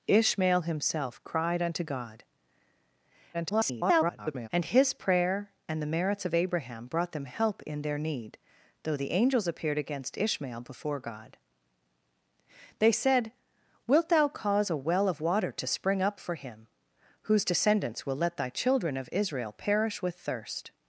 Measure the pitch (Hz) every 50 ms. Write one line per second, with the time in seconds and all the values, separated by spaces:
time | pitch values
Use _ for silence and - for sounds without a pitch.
0 | _ - 175 220 220 - - - 185 185 180 180 156 170 160 151 - - - 156
1 | 143 123 - - _ - - 160 165 170 175 170 175 170 165 - 170 - 143 127
2 | 120 113 110 110 - _ _ _ _ _ _ _ _ _ _ _ _ _ _ _
3 | _ _ _ _ - _ - 170 170 - 202 220 220 - 123 113 170 196 339 320
4 | - - 107 - - 156 - 127 117 110 - 175 170 - 190 247 277 - - _
5 | - - 180 180 175 180 190 202 208 _ _ _ _ - 160 156 151 151 156 165
6 | 180 196 202 202 - 165 160 170 180 180 175 165 123 120 120 113 120 123 - 165
7 | 175 170 - 147 139 127 - - 226 220 196 - - - 151 147 147 151 147 147
8 | 151 160 151 123 110 107 - _ _ _ _ _ _ _ _ _ - 156 151 131
9 | 139 - 139 185 233 269 269 233 175 175 - - - 151 147 147 147 156 147 139
10 | 131 - - - - - - - - 127 120 117 123 - 131 - - 147 147 135
11 | - 127 110 107 110 120 - _ _ _ _ _ _ _ _ _ _ _ _ _
12 | _ _ _ _ _ _ _ _ _ _ - - - - _ _ 220 226 220 -
13 | - 269 269 254 226 220 _ _ _ _ _ _ _ _ _ _ _ - 262 320
14 | 320 - 339 311 302 285 - - - 208 202 208 208 202 170 143 131 160 170 190
15 | 202 196 165 - 151 165 185 214 196 143 - - - - - - - 190 196 190
16 | 185 202 202 - - - 170 151 - 127 110 110 110 _ _ _ _ _ _ _
17 | _ _ _ _ _ - 214 208 - - 175 - - 214 214 208 156 120 110 -
18 | - 139 135 139 170 170 - - 135 127 _ - - 254 269 254 185 156 135 135
19 | 127 123 - - 208 - 156 127 117 104 - - - 208 202 214 220 220 - -
20 | - 180 - - - - 131 117 107 - - - - - _ _ _